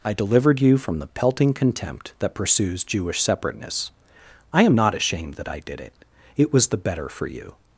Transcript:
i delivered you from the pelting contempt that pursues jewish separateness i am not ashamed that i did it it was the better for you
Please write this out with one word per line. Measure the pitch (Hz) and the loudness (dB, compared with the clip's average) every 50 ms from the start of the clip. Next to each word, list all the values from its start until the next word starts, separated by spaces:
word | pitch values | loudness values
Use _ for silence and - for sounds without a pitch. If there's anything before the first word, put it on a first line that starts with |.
| _ | _
i | 107 104 | -4 -2
delivered | - 104 101 117 123 131 151 143 131 | -2 0 4 4 6 6 6 4 6
you | 135 131 135 | 6 4 4
from | 131 - - 85 78 | 4 2 -4 -6 -6
the | 71 | -6
pelting | - _ - 123 127 127 - 143 139 131 | -8 _ 0 0 0 2 2 0 0 2
contempt | - 131 127 120 - 101 82 64 - - - _ _ | 2 0 0 0 -2 -8 -8 -10 -12 -14 -18 _ _
that | - - - | -6 -6 -4
pursues | - 98 - - - 104 92 90 90 - | -4 -2 0 0 0 0 -2 -2 -6 -6
jewish | - - 101 90 87 82 - | -4 -4 -4 -4 -4 -4 -2
separateness | - - 98 - - 71 - - - - - - - - _ _ _ _ _ - - - - _ _ _ | 0 -2 -2 -2 -2 -8 -8 -8 -12 -8 -8 -8 -8 -8 _ _ _ _ _ -20 -20 -20 -20 _ _ _
i | - 165 226 | 4 4 6
am | 220 135 | 6 6
not | 113 110 107 85 | 6 4 2 2
ashamed | - - - - 82 80 76 69 | 0 -4 -4 -4 -6 -8 -10 -10
that | - 73 - | -10 -10 -10
i | 71 73 | -10 -10
did | - - 71 - | -10 -12 -12 -12
it | - - _ _ - _ _ _ _ - _ | -12 -16 _ _ -20 _ _ _ _ -10 _
it | - 143 - | 0 0 4
was | - 131 - - | 4 2 2 2
the | - | -2
better | 101 - 98 87 80 73 67 | -4 -4 -6 -6 -6 -8 -10
for | - - - | -8 -8 -8
you | 67 - 58 50 50 - _ _ _ _ | -8 -8 -12 -14 -16 -20 _ _ _ _